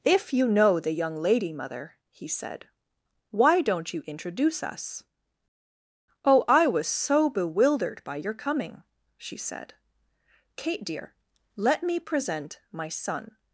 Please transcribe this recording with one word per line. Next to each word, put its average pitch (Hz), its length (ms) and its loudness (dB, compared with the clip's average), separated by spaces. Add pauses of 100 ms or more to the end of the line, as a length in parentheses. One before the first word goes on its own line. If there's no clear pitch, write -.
"If 359 300 2
you 254 140 2
know 208 320 6
the 160 120 -2
young 160 240 -4
lady, 170 380 2
Mother," 135 440 -10 (120)
he - 180 -14
said, - 400 -10 (640)
"why 294 320 4
don't 180 320 -2
you 165 140 -6
introduce 185 560 -2
us?" - 400 -10 (1200)
"Oh, 269 220 8
I 311 200 6
was 170 200 0
so - 420 2
bewildered 196 720 0
by 139 140 -8
your 190 160 -6
coming," 269 500 -6 (340)
she - 200 -14
said. - 380 -10 (800)
"Kate, - 280 -6
dear, 165 320 -10 (400)
let 247 280 0
me 349 160 -2
present 175 600 -4 (120)
my 160 160 -8
son." - 480 -8 (180)